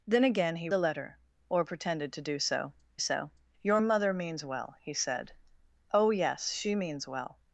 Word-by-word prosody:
Then 240 +4 +6
again 190 -11 +4
he 165 0 -6
the 195 - +4
letter, 155 - -1 0.3
or 175 -2 +3
pretended 160 -4 -4
to 155 - -8
do 145 -1 -3
so 70 - 0 0.3
so. - - 0 0.3
"Your 210 +1 +5
mother 215 -3 +4
means 165 -5 -5
well," 130 -1 -6
he 150 - -8
said. 145 - -1 0.6
"Oh, 215 +1 +6
yes, 200 -5 +1
she 210 -1 -1
means 160 -8 -3
well. - - -7
170 Hz, 175 wpm, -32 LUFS, 150-205 Hz, 0.6 s, Then